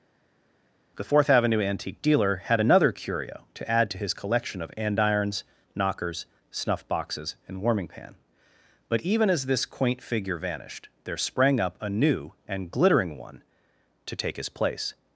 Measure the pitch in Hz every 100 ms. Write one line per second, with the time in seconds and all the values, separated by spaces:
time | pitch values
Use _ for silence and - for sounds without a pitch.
0 | _ _ _ _ _ _ _ _ _ -
1 | 120 147 147 131 117 110 98 98 - 92
2 | 151 147 98 92 - 113 110 185 147 -
3 | - 85 60 - _ - - 117 113 90
4 | 101 - 101 117 - 92 82 - 107 104
5 | 107 104 101 98 - _ _ - 98 92
6 | 87 82 - _ _ - - 92 - 85
7 | 82 - 78 - - 95 107 107 85 -
8 | - - _ _ _ _ _ _ _ 117
9 | 170 220 214 165 131 131 - - 123 123
10 | - 113 95 85 90 73 50 - - _
11 | - 85 - - 135 131 92 - 104 101
12 | 151 92 71 _ - 98 90 117 185 147
13 | 90 69 55 62 _ _ _ _ _ _
14 | - - 90 - - - 101 - - -
15 | _